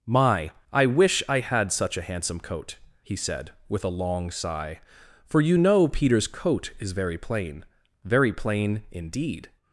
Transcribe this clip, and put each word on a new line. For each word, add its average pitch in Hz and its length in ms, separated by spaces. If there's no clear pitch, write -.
"My! 113 420
I 135 140
wish 170 420
I 135 120
had 110 300
such - 240
a 87 60
handsome 85 380
coat," - 400
he 104 120
said, 82 360
with 104 140
a 90 140
long 90 340
sigh, 78 480
for 156 140
you 170 180
know 185 300
Peter's 120 380
coat - 520
is 98 140
very 90 260
plain, 82 480
very 120 300
plain, 104 600
indeed. 87 580